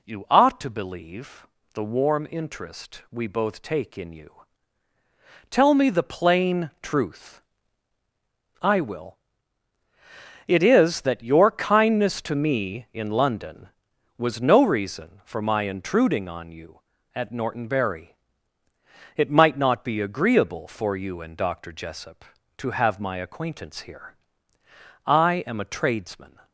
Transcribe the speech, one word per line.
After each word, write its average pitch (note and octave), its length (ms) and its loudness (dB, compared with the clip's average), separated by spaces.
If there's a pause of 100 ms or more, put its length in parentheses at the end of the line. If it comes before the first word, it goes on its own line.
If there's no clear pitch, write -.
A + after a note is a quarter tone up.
"You G2+ 260 -12
ought A#3 300 6
to C3+ 80 -8
believe F#2 760 -10 (280)
the G#2+ 100 -6
warm C#3+ 480 -2
interest D3 720 -12 (100)
we A#2 160 -6
both A2 340 -4
take D3 360 -6
in E2+ 160 -12
you. D#2 200 -20 (1160)
Tell C#4+ 240 6
me C4+ 160 4
the E3+ 140 0
plain F3+ 680 0 (100)
truth." - 600 -4 (1200)
"I G3 180 2
will. F2+ 380 -10 (1300)
It E3+ 160 4
is F#3 380 6
that B2 200 0
your D#3 300 6
kindness G#3+ 720 2
to D3 140 -4
me A#2+ 580 -2
in G#2+ 180 -6
London G#2 560 -2 (500)
was A#2 240 -4
no G3 220 6
reason G2 600 -4
for A2 160 -6
my G#2+ 220 0
intruding G2+ 680 -2
on E2+ 200 -10
you E2 300 -18 (340)
at A#2+ 200 -8
Norton A#2 340 -6
Bury. A2 480 -4 (1000)
It C3+ 120 0
might D3+ 280 6
not C3 260 0
be A2 160 -4
agreeable G2+ 680 0
for G2+ 280 -4
you F#2+ 240 -8
and E2 160 -12
Doctor F2 380 -4
Jessop - 500 -14 (340)
to B2 140 -6
have G#2+ 300 0
my F#2 160 -6
acquaintance F#2 640 -10
here. - 340 -18 (880)
I E3+ 400 4
am A2+ 140 -6
a G2 120 -8
tradesman." A2 680 -6 (140)